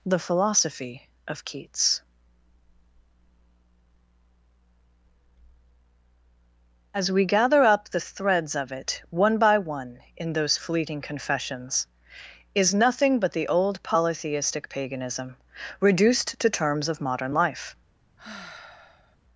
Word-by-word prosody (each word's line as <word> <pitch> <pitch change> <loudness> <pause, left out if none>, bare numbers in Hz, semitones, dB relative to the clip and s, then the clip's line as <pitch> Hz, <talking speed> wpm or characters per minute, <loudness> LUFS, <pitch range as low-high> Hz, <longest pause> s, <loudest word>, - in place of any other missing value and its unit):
The 185 -2 +1
Philosophy 170 - 0 0.2
of - - -9
Keats, - - 0 4.9
as 190 -1 -1
we 195 +1 +3
gather 240 +10 +4
up 210 -2 +4
the 175 - -2
threads 175 -4 -1
of 140 -2 -4
it, 130 0 -6
one 210 +6 +3
by 215 -2 +5
one, 135 -9 -9 0.2
in 165 -1 -6
those 155 -2 +2
fleeting 160 -3 -4
confessions, 135 -3 -3 0.7
is 195 -1 +4
nothing 250 +5 +3
but 185 -5 -1
the 160 -2 -3
old 190 +2 0
polytheistic 155 -3 -1
paganism, 130 -1 -7 0.4
reduced 200 +5 +3
to 230 - +3
terms 150 -5 -1
of 160 - -4
modern 130 0 -4
life. 155 - -1
165 Hz, 100 wpm, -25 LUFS, 140-200 Hz, 4.9 s, by